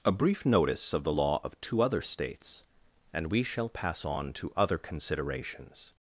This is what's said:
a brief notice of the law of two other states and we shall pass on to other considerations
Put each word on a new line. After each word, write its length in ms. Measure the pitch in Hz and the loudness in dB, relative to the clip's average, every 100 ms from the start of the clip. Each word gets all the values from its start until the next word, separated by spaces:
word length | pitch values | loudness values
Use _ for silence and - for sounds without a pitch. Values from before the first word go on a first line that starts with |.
a 80 | - | 2
brief 360 | 98 156 196 135 | 4 2 2 4
notice 460 | 104 71 64 - | 6 6 2 0
of 100 | 78 | 0
the 100 | 73 | 0
law 300 | 76 71 73 | 2 2 2
of 160 | - - | -2 -8
two 220 | - 113 | -2 2
other 180 | 123 92 | 2 0
states 640 | - - 67 - - - _ _ _ _ _ | -2 -4 -6 -6 -10 -10 _ _ _ _ _
and 180 | 80 80 | -6 0
we 140 | 110 | 0
shall 240 | 123 - 113 | 0 -2 -4
pass 380 | - 87 82 | -2 -4 -2
on 280 | 78 71 69 | -2 -2 -4
to 180 | - 78 - | -6 -6 0
other 220 | 101 80 | 2 2
considerations 1120 | - 78 - 73 71 65 - - 58 - - _ _ | -4 -8 -4 -2 -2 -4 -8 -12 -14 -14 -14 _ _